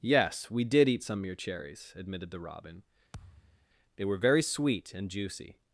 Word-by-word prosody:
"Yes, - - +3
we 120 +3 0
did 140 +3 +6
eat 120 -2 0
some 105 -2 -5
of 95 - -6
your 90 -1 -7
cherries," 75 -5 -10
admitted 95 -1 -10
the 95 - -10
robin. 85 +1 -14 1.2
"They 100 - -5
were 100 0 -1
very 130 - +6
sweet 145 - -1
and 95 0 -8
juicy. 100 -1 -8
100 Hz, 180 wpm, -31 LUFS, 90-120 Hz, 1.2 s, did